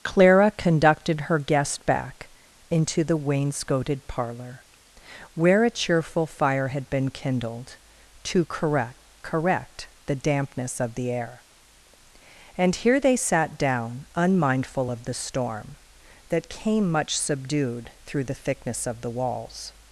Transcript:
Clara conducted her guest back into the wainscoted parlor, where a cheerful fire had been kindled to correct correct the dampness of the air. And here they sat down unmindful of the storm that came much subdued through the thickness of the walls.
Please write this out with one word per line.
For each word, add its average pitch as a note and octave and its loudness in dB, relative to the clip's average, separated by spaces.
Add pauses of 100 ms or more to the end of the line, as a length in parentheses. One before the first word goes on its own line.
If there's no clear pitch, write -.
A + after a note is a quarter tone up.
Clara F#3+ 8
conducted D#3 2
her D#3 0
guest C#3+ 0
back C3 -2 (400)
into D#3+ 0
the D#3+ 0
wainscoted C#3+ -2
parlor, B2 -8 (720)
where F#3 6
a A#3+ 4
cheerful E3 0
fire C3+ 0
had C3 -6
been C3+ 0
kindled A#2+ -6 (460)
to F3 2
correct C#3+ -2 (260)
correct D#3+ -2 (160)
the C#3+ -2
dampness C#3 -2
of A#2 -4
the B2 -4
air. A#2+ -8 (1120)
And F#3 4
here B3+ 2
they C4 4
sat D#3+ 0
down B2 -2 (100)
unmindful C#3 2
of A#2+ -8
the B2+ -6
storm B2 -8 (520)
that E3 -2
came G#3+ 0
much D#3 0
subdued C3 -2 (160)
through C#3+ -4
the C3+ -6
thickness - -6
of A#2 -6
the B2 -6
walls. A#2 -6 (180)